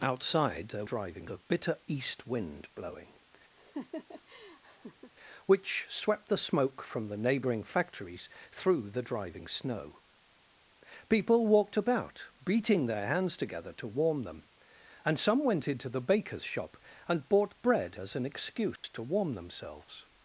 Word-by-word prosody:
Outside 135 -2 +1
there 105 -2 -6
driving 100 -4 -7
a - - -9
bitter - - -1
east 140 -4 -3
wind 85 - -5
blowing, - - -12 2.3
which 195 0 +4
swept 215 0 0
the 205 - +3
smoke 135 -5 +1
from 110 -4 -6
the 105 - -6
neighbouring 125 -1 +1
factories 100 - -3 0.2
through 175 - +1
the 125 +4 -3
driving 105 -8 -7
snow. - - -5 1.1
People 225 +1 +5
walked 210 -1 +6
about 245 +3 0 0.2
beating 200 - +4
their 105 -3 -2
hands 180 - +1
together - - -6
to 120 - -9
warm 150 +3 +1
them; 80 -7 -13 0.6
and 155 -1 +3
some 235 +8 +5
went 200 - +2
into 135 -2 -3
the 130 +2 -3
baker's 195 - +1
shop - - -5 0.3
and 165 -6 0
bought 205 +2 +3
bread 245 -2 +2
as 95 +2 -8
an 130 -3 -2
excuse 195 - -4
to 115 - -8
warm 175 - 0
themselves. 90 -5 -11
140 Hz, 135 wpm, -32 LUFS, -, 2.3 s, walked